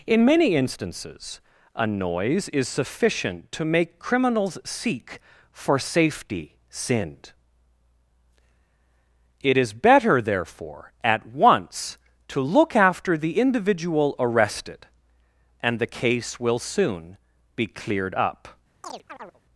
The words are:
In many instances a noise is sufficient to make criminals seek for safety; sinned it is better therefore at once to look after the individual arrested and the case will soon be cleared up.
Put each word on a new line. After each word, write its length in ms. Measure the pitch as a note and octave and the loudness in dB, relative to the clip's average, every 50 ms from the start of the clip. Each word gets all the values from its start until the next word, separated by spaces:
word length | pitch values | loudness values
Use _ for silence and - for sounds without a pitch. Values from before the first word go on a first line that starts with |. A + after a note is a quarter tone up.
| _ | _
In 180 | - A3+ A3 A#3 | 2 2 4 6
many 300 | B3+ D#4 E4 E4+ A#3 F3 | 6 6 4 4 4 4
instances 840 | C#3 C3 B2 - - A2 F2 D#2+ - - D#2 C2+ - - - - - _ _ _ _ _ _ _ | 2 0 0 -4 -6 -8 -8 -8 -10 -14 -14 -16 -16 -16 -16 -16 -18 _ _ _ _ _ _ _
a 120 | - A#2 | -2 -2
noise 640 | G#2+ G#2 G2 F#2 F2 E2+ F2 G2 A#2 D#3 G3+ - - | -2 0 -2 -2 -2 -2 -2 -2 0 -2 -2 -4 -2
is 180 | - C#3+ B2 | -4 -4 -4
sufficient 840 | - - - C3 - - - A#3+ A3 - - - A#2 F2+ F2 - _ - | -2 -4 -4 -6 -6 -2 0 0 0 0 0 -4 -6 -6 -8 -12 _ -8
to 120 | - E3 | -6 -4
make 340 | D#3 D#3+ E3 F3 E3+ _ _ | 0 0 0 0 -2 _ _
criminals 580 | - - A#3+ B3+ B3+ B3 A#3 A3 G3 F#3+ - - _ | -4 -2 0 2 2 2 0 0 -2 -4 -6 -10 _
seek 540 | - - - - A#3+ D#3+ A2+ - - - - _ - - _ _ _ | -12 -12 -6 -4 -4 -4 -4 -8 -16 -20 -20 _ -20 -20 _ _ _
for 280 | _ - - - C#3+ B2+ | _ -6 0 0 0 0
safety; 800 | - - - F3 D#3+ D#3 - - - - G#2+ F2 D2+ - _ _ _ _ | 0 0 2 4 4 4 0 -4 -10 -8 -8 -8 -8 -12 _ _ _ _
sinned 640 | - - - - B2+ A2+ F#2+ D#2 C#2+ - - - _ _ _ _ _ _ _ _ _ _ _ _ _ _ _ _ _ _ _ _ _ _ _ _ _ _ _ _ _ _ _ _ _ _ _ _ _ _ _ _ _ _ | -14 -12 -2 0 0 0 0 -4 -8 -16 -20 -20 _ _ _ _ _ _ _ _ _ _ _ _ _ _ _ _ _ _ _ _ _ _ _ _ _ _ _ _ _ _ _ _ _ _ _ _ _ _ _ _ _ _
it 160 | - C#3 C3 | 0 2 4
is 160 | C3 B2+ A2 | 4 2 0
better 480 | G#2 A2+ - A3+ C4+ C#4+ A3 A3+ D#3 B2+ | -4 2 6 6 6 6 6 4 2 2
therefore 720 | G#2+ A2 G2+ F#2 E2+ - - - E2+ D2+ D2 D2+ - - _ _ | 2 0 -2 -2 -2 -6 -10 -14 -14 -14 -14 -16 -20 -20 _ _
at 220 | - A#2 A2 A2 - | 0 0 0 0 -2
once 680 | A2 A#2 C#3+ G3+ A#3+ D#3 G#2+ F2 - - - - - - _ _ _ _ _ _ | -12 -2 4 4 4 4 4 0 -10 -12 -12 -12 -12 -12 _ _ _ _ _ _
to 140 | - - C#3+ | -6 -4 -2
look 340 | C3 C3+ F#3+ C#4+ D#4+ - - | -2 2 4 4 2 4 4
after 420 | A3+ G3 F#3 F3 - - F#3+ E3+ | 4 4 4 4 0 -4 -4 -2
the 220 | D#3 D3+ E3 D#3+ F#3 | -2 -2 -2 0 0
individual 760 | B3 C4+ B3 B3+ F#3 G3+ G#3 D#3+ D#3+ F3 D#3+ D3+ D3 C#3+ - - | 0 2 0 0 0 0 -2 -2 -2 -2 0 2 2 0 0 0
arrested 680 | B2+ A#2+ A#2 A#2 G#2+ G2+ - - - E2+ E2 - - _ _ _ _ _ _ _ _ _ _ _ _ _ _ _ | -2 2 4 4 4 4 2 -10 -12 -14 -16 -16 -20 _ _ _ _ _ _ _ _ _ _ _ _ _ _ _
and 180 | - A#2+ A#2+ G#2+ | -2 -2 0 0
the 80 | A#2 | -4
case 540 | - - - - A#2+ B2 A#2+ A2 - - - | -6 -4 -2 0 0 0 0 -4 -8 -10 -4
will 200 | A#2+ A#2 A#2+ A#2+ | -2 -2 -2 -2
soon 580 | - - - G3+ F#3+ C#3+ G2 E2+ E2 E2+ F#2 _ _ _ _ _ _ _ _ | -4 -6 -2 -2 -2 -2 -2 -6 -10 -16 -20 _ _ _ _ _ _ _ _
be 120 | - A#2 | -6 -6
cleared 480 | - _ - - A#2 G#2 G2 F#2+ F#2+ - | -6 _ -12 -4 -4 -2 -2 -2 -4 -2
up. 440 | - A2+ F2+ - _ _ - - _ _ _ _ _ - - - - _ _ D4+ - A#3+ F3+ _ _ _ _ _ | -2 -2 -2 -4 _ _ -20 -20 _ _ _ _ _ -16 -16 -16 -16 _ _ -20 -18 -18 -20 _ _ _ _ _